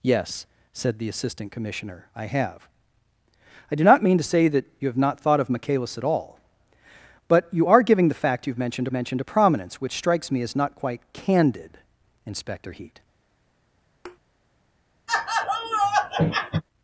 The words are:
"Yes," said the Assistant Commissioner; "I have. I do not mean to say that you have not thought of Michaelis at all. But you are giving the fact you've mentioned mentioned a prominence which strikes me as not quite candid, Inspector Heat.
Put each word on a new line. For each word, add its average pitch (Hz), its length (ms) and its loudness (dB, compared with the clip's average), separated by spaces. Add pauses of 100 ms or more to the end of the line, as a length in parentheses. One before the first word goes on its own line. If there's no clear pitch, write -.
"Yes," 117 460 -2 (260)
said 113 240 -4
the 110 120 -6
Assistant 104 420 -8
Commissioner; 101 640 -10
"I 110 100 -10
have. 110 420 -6 (1000)
I 147 60 -4
do 151 80 -2
not 202 200 8
mean 185 140 4
to 156 60 0
say 165 240 2
that 143 180 2 (140)
you 139 80 -4
have 120 100 -2
not 139 220 0
thought 151 200 2
of 127 100 -2
Michaelis 123 480 -4
at 117 60 -8
all. 139 360 -4 (880)
But 170 240 4
you 165 160 0
are 226 160 8
giving 190 260 4
the 127 60 0
fact 131 320 -2
you've 120 100 -6
mentioned 123 340 -4
mentioned 127 300 -4
a - 80 -6
prominence 156 520 2
which 131 160 -6
strikes 170 340 -2
me 127 120 -2
as 120 140 -8
not 143 200 -2
quite 123 260 -6 (120)
candid, 156 640 0 (480)
Inspector - 460 -12
Heat. - 280 -18 (3750)